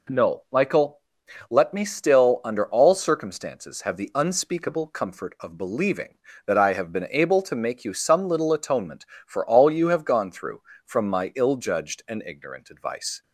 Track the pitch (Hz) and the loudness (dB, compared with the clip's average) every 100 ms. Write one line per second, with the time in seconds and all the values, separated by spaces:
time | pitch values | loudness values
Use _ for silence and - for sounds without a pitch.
0 | - 127 107 71 _ 127 139 156 147 _ | -4 0 0 0 _ 0 2 2 2 _
1 | _ _ _ - - 120 156 196 208 - | _ _ _ -20 2 4 4 0 -6 -2
2 | 156 135 123 120 113 104 101 110 151 190 | 4 6 6 2 -2 -4 0 6 6 6
3 | - 151 101 - 82 65 - - 101 90 | 0 -2 -4 -10 -12 -12 -16 -8 -6 -6
4 | 104 139 165 185 - 180 - 160 156 - | -4 -2 -2 -2 -4 -6 -4 -6 -8 -6
5 | 98 - - - 90 82 92 117 196 104 | -8 -8 -12 -12 -18 -10 -8 -2 -2 -4
6 | - _ - - - 101 101 95 85 90 | -8 _ -20 -12 0 4 4 2 -4 -6
7 | 90 143 170 190 190 127 113 123 104 92 | -4 -2 2 0 0 -4 -4 -6 -10 -6
8 | - 165 190 160 160 156 - 131 87 69 | 0 0 2 -2 0 -2 -2 -4 -4 -14
9 | - - _ 98 - 117 147 160 170 175 | -20 -20 _ -8 4 6 6 4 0 0
10 | 156 120 98 - - 53 _ - _ 120 | 0 0 -2 -8 -12 -12 _ -20 _ -2
11 | 101 95 92 135 127 135 107 85 76 - | 0 -2 -2 0 0 0 -2 -4 -4 -12
12 | - 110 - 73 71 65 _ 78 65 - | -10 -10 -10 -14 -14 -16 _ -10 -10 -8
13 | - - _ | -10 -12 _